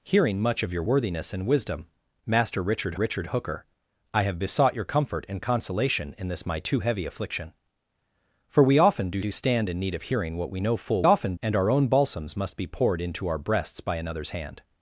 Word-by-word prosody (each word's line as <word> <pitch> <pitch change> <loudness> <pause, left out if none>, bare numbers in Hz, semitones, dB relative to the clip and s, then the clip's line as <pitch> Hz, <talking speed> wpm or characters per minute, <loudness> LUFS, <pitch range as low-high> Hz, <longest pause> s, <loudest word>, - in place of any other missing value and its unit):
Hearing 165 - +2
much 120 +1 +1
of 90 - -4
your 85 -2 -3
worthiness 110 - 0
and 95 +2 -5
wisdom, 140 -3 0 0.4
Master 110 -4 +2
Richard 100 -3 -2
Richard 110 +4 -2
Hooker, - - -5 0.5
I 105 - +4
have 100 -4 -2
besought 125 - +4
your - - -4
comfort 145 -1 -2
and 95 -1 -7
consolation 120 - 0
in 95 - -6
this 90 - -1
my - - -3
too - - 0
heavy 115 -6 -1
affliction: - - -6 0.9
for 145 - +5
we 135 +1 +6
often 165 - +5
do 95 +2 -4
do 105 +1 -3
stand 115 -2 +2
in 90 0 -4
need 95 -2 -3
of - - -10
hearing 80 0 -3
what 85 +3 -5
we 95 - -6
know 115 +4 +1
full - - -1
often, 95 - +4
and 110 -1 -1
our 95 -2 +2
own 135 -1 +3
balsams 130 - +2
must - - -3
be - - -5
poured 85 - -1
into 90 +2 -5
our 80 -2 -1
breasts 70 - -1
by 85 - -3
another's 80 -2 -5
hand. - - -9
100 Hz, 210 wpm, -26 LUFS, 90-120 Hz, 0.9 s, we